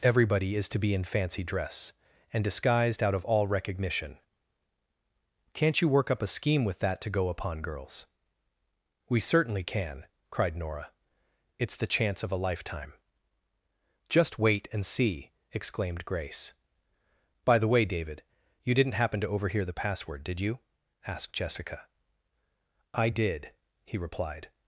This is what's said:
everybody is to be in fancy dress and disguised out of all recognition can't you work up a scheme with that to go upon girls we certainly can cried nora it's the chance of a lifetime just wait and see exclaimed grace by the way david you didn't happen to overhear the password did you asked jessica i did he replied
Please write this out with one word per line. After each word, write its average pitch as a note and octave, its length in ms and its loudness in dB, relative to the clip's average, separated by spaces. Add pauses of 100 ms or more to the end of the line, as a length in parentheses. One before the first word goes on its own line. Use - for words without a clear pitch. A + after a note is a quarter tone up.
everybody G#2 520 4
is G#2 140 0
to G#2 100 -2
be G2+ 160 2
in F#2 80 0
fancy F#2+ 400 -2
dress - 500 -2 (400)
and A2 100 0
disguised A#2+ 600 2
out G2+ 100 4
of F#2+ 100 -2
all G#2+ 220 2
recognition F#2 720 -2 (1400)
can't D3+ 260 2
you E3+ 80 4
work C#3 220 4
up B2 140 0
a G#2 40 0
scheme D3 380 2
with G2 140 -2
that F#2+ 220 0
to G#2 100 -4
go F#2+ 180 0
upon E2+ 320 -4
girls D2 460 -6 (1000)
we A#2+ 100 2
certainly A#2 440 2
can D#2 440 -6 (240)
cried F2 240 0
nora D#2 340 -8 (680)
it's B2 160 0
the - 180 0
chance G#2 300 0
of G2 80 -4
a F#2 100 -2
lifetime E2+ 520 -6 (1160)
just - 300 2
wait G#2+ 320 2
and G#2 120 -2
see G2 500 0 (180)
exclaimed F2+ 520 -4
grace - 500 -4 (920)
by A#2+ 140 6
the G#2+ 80 2
way A#2 180 6
david E2 380 -6 (400)
you B2 100 0
didn't B2 260 2
happen A2+ 220 0
to G2+ 80 -2
overhear G2 360 0
the F2 160 -6
password D#2+ 420 -4
did F2 180 -4
you A2 200 -2 (440)
asked - 280 -6
jessica - 520 -4 (1040)
i A#2 180 2
did G2 440 0 (340)
he - 120 -8
replied E2 520 -6 (180)